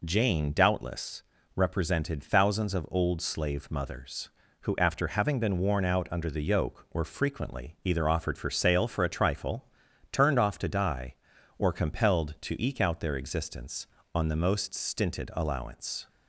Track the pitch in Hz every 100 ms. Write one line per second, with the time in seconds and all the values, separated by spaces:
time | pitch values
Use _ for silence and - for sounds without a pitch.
0 | 80 95 123 82 73 73 95 - 62 -
1 | - - _ _ _ - 92 - 85 85
2 | 80 78 - 101 101 104 104 92 - 92
3 | 87 87 - - 76 71 - 73 69 67
4 | 65 - - _ _ _ - 98 101 -
5 | - - 110 135 107 90 95 101 92 92
6 | 85 85 80 73 76 101 62 - - 82
7 | 82 - 139 - - 64 64 - 92 82
8 | 78 80 - 76 71 - 92 90 104 -
9 | 87 - 95 71 67 113 _ _ _ _
10 | - - 143 131 104 - 87 98 95 65
11 | 64 - _ - _ - 95 - 80 -
12 | 113 90 76 76 - 82 127 139 95 80
13 | 80 69 69 82 - 67 60 - - _
14 | _ 85 80 78 87 110 - - - -
15 | 95 - 65 - 78 67 57 - - -
16 | - _